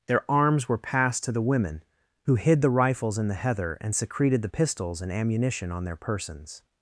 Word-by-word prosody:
Their 120 +1 +1
arms 145 -1 +4
were 120 -3 0
passed 130 +1 +1
to 125 - -3
the 115 -1 -1
women, 105 - 0 0.4
who 135 - +4
hid 150 +7 +4
the 145 -2 +5
rifles 125 -4 +1
in 110 - -1
the 100 - -3
heather 95 -8 -3
and 110 0 -3
secreted 130 +2 +1
the 110 - -4
pistols 95 - -2
and 90 0 -6
ammunition 110 -2 -1
on 90 +1 -6
their 85 -1 -7
persons. 85 -6 -8
115 Hz, 205 wpm, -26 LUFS, 95-130 Hz, 0.4 s, the